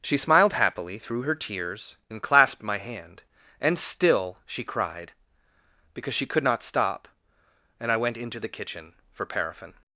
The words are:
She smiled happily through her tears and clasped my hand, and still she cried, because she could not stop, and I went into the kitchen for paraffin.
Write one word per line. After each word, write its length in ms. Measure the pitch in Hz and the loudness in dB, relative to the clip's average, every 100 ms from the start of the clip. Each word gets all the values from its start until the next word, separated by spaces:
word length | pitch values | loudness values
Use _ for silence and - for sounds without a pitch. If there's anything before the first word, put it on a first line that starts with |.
She 140 | - 143 | 0 -2
smiled 360 | - 165 202 | 6 6 6
happily 440 | 127 101 - 87 101 | 4 2 2 -8 -10
through 260 | - 120 | -6 -4
her 120 | 135 | -2
tears 600 | 156 - 95 87 104 - - _ | -4 -4 -6 -6 -8 -12 -18 _
and 140 | 110 | -12
clasped 400 | - 143 135 - | 4 6 6 2
my 160 | 107 101 | -4 -4
hand, 440 | 107 110 85 - _ _ _ _ | -6 -12 -14 -20 _ _ _ _
and 180 | 151 170 | 0 0
still 600 | - - 175 117 92 - | -2 2 4 4 0 -10
she 180 | - - | -10 -8
cried, 480 | 113 - 87 85 87 _ _ _ _ _ _ _ _ | -6 -2 -4 -4 -14 _ _ _ _ _ _ _ _
because 220 | - 135 | -10 -4
she 100 | - | -4
could 180 | 135 156 | 0 0
not 200 | 135 120 | 2 -2
stop, 440 | - 135 98 - - _ _ _ _ _ _ _ | -2 0 0 -2 -12 _ _ _ _ _ _ _
and 120 | 117 | 0
I 60 | 113 | 2
went 200 | 120 113 | 0 -2
into 220 | 120 117 | -8 -8
the 100 | 107 | -8
kitchen 460 | - 101 87 80 _ _ | -8 -10 -10 -14 _ _
for 140 | - | -10
paraffin. 480 | 95 101 82 - 87 - _ | -6 -2 -4 -6 -18 -20 _